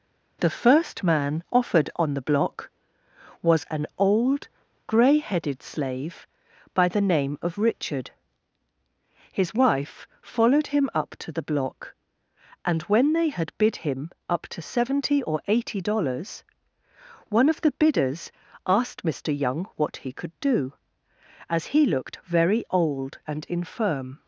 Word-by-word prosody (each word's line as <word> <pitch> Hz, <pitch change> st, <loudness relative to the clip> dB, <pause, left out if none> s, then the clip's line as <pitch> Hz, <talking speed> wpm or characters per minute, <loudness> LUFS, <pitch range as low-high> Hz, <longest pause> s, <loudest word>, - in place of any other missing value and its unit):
The -, -, 0 dB
first 275 Hz, -, +5 dB
man 155 Hz, -1 st, +1 dB
offered 240 Hz, -11 st, +3 dB
on 155 Hz, -4 st, 0 dB
the 140 Hz, -1 st, -6 dB
block 145 Hz, -1 st, 0 dB, 0.7 s
was 165 Hz, -4 st, +3 dB
an 150 Hz, -1 st, -2 dB
old 225 Hz, +8 st, +2 dB, 0.4 s
gray 245 Hz, +7 st, +6 dB
headed 165 Hz, -, -3 dB
slave 140 Hz, +2 st, -6 dB, 0.5 s
by 180 Hz, -1 st, +5 dB
the 205 Hz, +3 st, 0 dB
name 145 Hz, -7 st, +1 dB
of 175 Hz, +2 st, -4 dB
Richard. 160 Hz, -, -1 dB, 1.2 s
His 185 Hz, -1 st, 0 dB
wife 220 Hz, -, +1 dB
followed 250 Hz, +6 st, +3 dB
him 285 Hz, -1 st, +2 dB
up 155 Hz, -1 st, -1 dB
to 165 Hz, -, -9 dB
the 165 Hz, -, -4 dB
block, 140 Hz, -4 st, -4 dB, 0.7 s
and 165 Hz, -2 st, 0 dB
when 235 Hz, +8 st, +4 dB
they 330 Hz, 0 st, +2 dB
had 165 Hz, -, -3 dB
bid 215 Hz, +1 st, +3 dB
him 140 Hz, +5 st, -4 dB, 0.2 s
up 175 Hz, -, -1 dB
to 170 Hz, -, -8 dB
seventy 275 Hz, -, +1 dB
or 155 Hz, -5 st, -2 dB
eighty 215 Hz, -2 st, 0 dB
dollars 180 Hz, -, -2 dB, 0.8 s
one 235 Hz, +7 st, +5 dB
of 320 Hz, -, -1 dB
the 310 Hz, -, +3 dB
bidders 165 Hz, -, +1 dB, 0.3 s
asked 205 Hz, +7 st, +1 dB
Mister 160 Hz, -2 st, -2 dB
Young 145 Hz, +6 st, -1 dB
what 150 Hz, -, -2 dB
he 130 Hz, -, -8 dB
could 160 Hz, -, -9 dB
do, 230 Hz, -, +1 dB, 0.8 s
as 165 Hz, -, -2 dB
he 305 Hz, 0 st, +7 dB
looked 130 Hz, -, -2 dB
very 175 Hz, +6 st, +2 dB
old 145 Hz, -7 st, 0 dB
and 150 Hz, 0 st, -5 dB
infirm? 170 Hz, -, -3 dB
175 Hz, 140 wpm, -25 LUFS, 150-235 Hz, 1.2 s, he